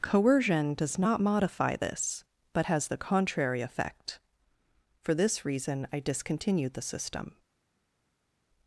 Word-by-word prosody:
Coercion 200 - +5
does 145 +1 -2
not 220 +3 +3
modify 195 - +2
this, - - -3 0.3
but 165 -1 +1
has 155 -5 +1
the - - -4
contrary 155 -10 +1
effect. 125 - -6 0.8
For 165 - +1
this 210 +4 +1
reason 135 0 -3
I 145 - -4
discontinued 150 - -1
the - - -8
system. - - -6
160 Hz, 120 wpm, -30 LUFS, 140-200 Hz, 0.8 s, Coercion